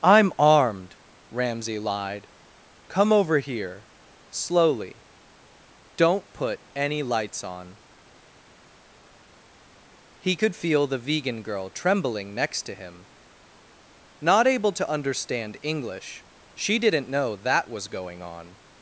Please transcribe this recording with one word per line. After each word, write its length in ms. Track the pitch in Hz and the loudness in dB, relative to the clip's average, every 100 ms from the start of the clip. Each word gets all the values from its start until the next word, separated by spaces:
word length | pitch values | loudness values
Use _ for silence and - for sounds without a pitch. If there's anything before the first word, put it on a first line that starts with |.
"I'm 300 | 165 214 196 - | 8 6 6 4
armed," 560 | 151 151 127 98 92 - - - - | 6 6 4 -2 -12 -20 -20 -20 -10
Ramsey 480 | 117 123 113 113 107 | -4 -4 -4 -4 -4
lied. 520 | 107 101 98 101 - - - - - - - | -4 -4 -4 -8 -12 -20 -20 -20 -20 -20 -6
"Come 260 | 180 214 | 0 4
over 260 | 214 170 151 | 4 4 0
here. 480 | 139 120 92 95 - - - - - | 0 -6 -6 -10 -20 -20 -20 -20 -14
Slowly. 760 | - - 175 160 120 95 - - - - - - - - - - - | -10 0 4 4 2 -6 -12 -20 -20 -20 -20 -20 -20 -20 -20 -18 2
Don't 340 | 165 190 - | 2 2 -4
put 320 | - 123 104 - | -6 -4 -4 -8
any 280 | 139 143 151 | -4 -2 -2
lights 400 | 131 117 110 - | -2 -2 -2 -8
on." 360 | 98 90 90 90 _ - - - - - - - - - _ - - - - - _ _ - - - - _ - | -10 -12 -14 -20 _ -20 -20 -20 -20 -20 -20 -20 -20 -20 _ -20 -20 -20 -20 -20 _ _ -20 -20 -20 -20 _ -6
He 200 | 185 180 | -2 0
could 200 | 214 175 | 0 0
feel 320 | 170 147 143 | 2 2 2
the 100 | 131 | -2
Vegan 440 | 120 156 127 113 | -2 -2 -2 -6
girl 260 | 107 101 95 | -6 -6 -8
trembling 640 | - 175 202 135 107 98 | -4 0 2 0 -4 -6
next 300 | 104 147 - | -4 -4 -4
to 120 | - 95 | -10 -12
him. 340 | 92 87 92 - - - - - - - - - - _ | -14 -18 -20 -20 -20 -20 -20 -20 -20 -20 -20 -20 -20 _
Not 280 | 156 202 247 | 2 4 4
able 240 | 254 208 | 2 0
to 160 | 185 180 | -2 -4
understand 680 | 151 139 131 - 123 107 104 | -2 -4 -6 -6 -6 -6 -8
English, 640 | 151 156 117 95 - - - - - | -6 -6 -6 -10 -12 -18 -20 -20 -20
she 260 | - - 220 | -8 -2 2
didn't 280 | 220 156 127 | 2 2 -2
know 260 | 139 131 101 | -2 -2 -2
that 340 | 113 147 - | 0 0 0
was 180 | 110 - | -10 -8
going 340 | 101 90 87 | -8 -8 -10
on. 360 | 87 85 85 101 - - | -12 -12 -16 -20 -20 -20